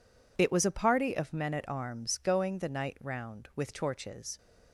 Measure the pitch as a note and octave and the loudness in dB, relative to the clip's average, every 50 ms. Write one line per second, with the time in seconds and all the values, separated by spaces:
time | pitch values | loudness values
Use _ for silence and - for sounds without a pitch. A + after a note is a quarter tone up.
0 | _ - _ - - _ _ - F3+ - F3+ F3+ F#3+ G3 - - - A3+ A#3+ C4 | _ -20 _ -20 -20 _ _ 2 4 4 6 4 4 4 2 4 4 4 6 6
1 | C4+ C4+ - - D3+ - - D#3 D3+ D3+ D3+ D3 - - C#3 C3+ B2 B2 A#2+ A#2 | 2 2 0 -2 -2 -2 -2 -2 0 0 0 -2 -2 -2 -4 -4 -4 -4 -6 -6
2 | A#2 A2+ - - - F#3 F#3 F#3+ F#3+ F#3+ F#3+ F#3 F3 D3+ C#3 C3+ C#3 C#3 - - | -4 -4 -4 -2 2 2 2 2 2 0 -2 -2 -4 -4 -2 -2 -4 -4 -6 -8
3 | C#3 C#3 C3 B2 A#2 A2+ A2 G#2 A#2 - _ - D3 - - - D#3+ C#3+ B2+ - | -8 -6 -6 -6 -6 -8 -10 -12 -14 -10 _ -4 -4 -4 -2 -2 -2 -2 -2 -4
4 | - G2+ A2+ B2 A#2 - - - _ _ - - - - | -8 -10 -10 -10 -10 -10 -12 -12 _ _ -20 -20 -20 -20